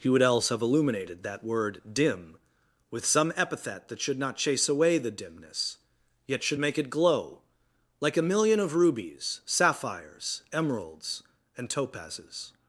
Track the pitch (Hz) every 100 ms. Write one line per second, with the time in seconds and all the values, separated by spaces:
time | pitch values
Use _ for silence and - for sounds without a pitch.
0 | 131 127 127 120 - 117 117 147 147 104
1 | 90 90 101 98 113 113 107 98 110 110
2 | 151 95 82 82 _ _ _ _ _ 117
3 | - 151 156 165 175 151 120 95 - 110
4 | - 131 135 - 156 131 - 143 170 165
5 | 120 107 92 82 80 - - - _ _
6 | _ _ - 131 - 143 147 147 135 143
7 | 170 135 76 - _ _ _ _ _ _
8 | 147 165 165 202 220 214 185 160 175 123
9 | 85 71 - - - - 175 143 123 90
10 | 76 - - - _ 156 160 117 82 80
11 | - - _ _ _ - 123 147 131 110
12 | 80 - - - - _